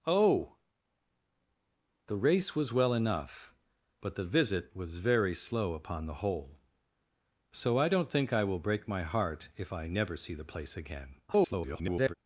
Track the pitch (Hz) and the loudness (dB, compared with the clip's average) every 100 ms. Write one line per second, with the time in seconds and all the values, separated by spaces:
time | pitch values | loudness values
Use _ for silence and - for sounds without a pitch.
0 | - 190 214 113 - _ _ _ _ _ | 2 4 6 4 0 _ _ _ _ _
1 | _ _ _ _ _ _ _ _ _ _ | _ _ _ _ _ _ _ _ _ _
2 | - 104 123 185 180 156 135 120 127 117 | -6 2 4 4 2 -2 0 2 4 4
3 | 113 85 71 - - _ _ _ _ _ | 2 0 -4 -14 -20 _ _ _ _ _
4 | 101 - 90 143 123 95 - 92 87 85 | -6 -6 0 0 2 -2 -4 -10 -8 -4
5 | 101 120 98 85 - 117 98 80 - 82 | 2 2 2 -2 -4 -2 -2 -4 -6 -6
6 | 80 73 101 85 71 71 _ _ _ _ | -6 -4 -2 -2 -8 -20 _ _ _ _
7 | _ _ _ _ _ - 123 120 160 190 | _ _ _ _ _ -4 2 2 4 2
8 | 147 143 131 113 101 92 101 104 - 95 | 2 0 2 2 2 0 0 -2 0 -4
9 | 80 113 90 78 - - 95 87 82 95 | 0 0 0 -4 -12 -12 -8 -6 -4 -2
10 | 98 80 - 76 73 85 76 - 78 71 | -2 -4 -8 -10 -8 -10 -8 -10 -10 -12
11 | 67 - - 208 185 95 76 76 87 87 | -12 -18 0 2 2 0 -4 -4 -2 2
12 | 87 - | 0 0